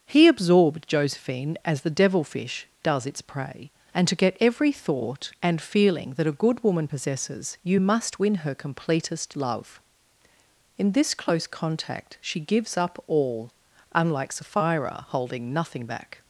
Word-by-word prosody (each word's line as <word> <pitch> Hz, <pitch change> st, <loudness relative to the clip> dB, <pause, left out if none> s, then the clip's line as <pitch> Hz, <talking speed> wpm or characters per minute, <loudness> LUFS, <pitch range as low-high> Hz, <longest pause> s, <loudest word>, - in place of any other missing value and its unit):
He 310 Hz, +4 st, +10 dB
absorbed 175 Hz, -, +5 dB
Josephine 145 Hz, 0 st, -1 dB
as 155 Hz, -5 st, -1 dB
the 170 Hz, -, -1 dB
devilfish 165 Hz, -8 st, +1 dB, 0.2 s
does 145 Hz, -6 st, +1 dB
its 140 Hz, -, -7 dB
prey. 135 Hz, -1 st, -10 dB, 0.2 s
And 180 Hz, -1 st, +3 dB
to 195 Hz, -, +3 dB
get 185 Hz, +1 st, +3 dB
every 240 Hz, +6 st, +4 dB
thought 135 Hz, -, -5 dB
and 170 Hz, -3 st, +1 dB
feeling 200 Hz, -5 st, +2 dB
that 160 Hz, +4 st, -1 dB
a -, -, +2 dB
good 230 Hz, -, +1 dB
woman 170 Hz, -8 st, +2 dB
possesses 140 Hz, -2 st, -5 dB
you 190 Hz, +2 st, +3 dB
must 210 Hz, +4 st, +1 dB
win 205 Hz, +2 st, +2 dB
her 155 Hz, -7 st, -5 dB
completest 160 Hz, +4 st, -4 dB
love. 125 Hz, -6 st, -5 dB, 1.0 s
In 200 Hz, -, +2 dB
this 295 Hz, +5 st, +3 dB
close 165 Hz, -1 st, -1 dB
contact 160 Hz, -1 st, -6 dB
she 180 Hz, -, -4 dB
gives 220 Hz, +7 st, -1 dB
up 175 Hz, 0 st, -2 dB
all 120 Hz, -6 st, -1 dB, 0.4 s
unlike 165 Hz, -5 st, +1 dB
Sapphira 165 Hz, -4 st, -2 dB
holding 125 Hz, -1 st, -5 dB
nothing 155 Hz, -6 st, -4 dB
back. 115 Hz, 0 st, -11 dB
160 Hz, 145 wpm, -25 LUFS, 140-190 Hz, 1.0 s, He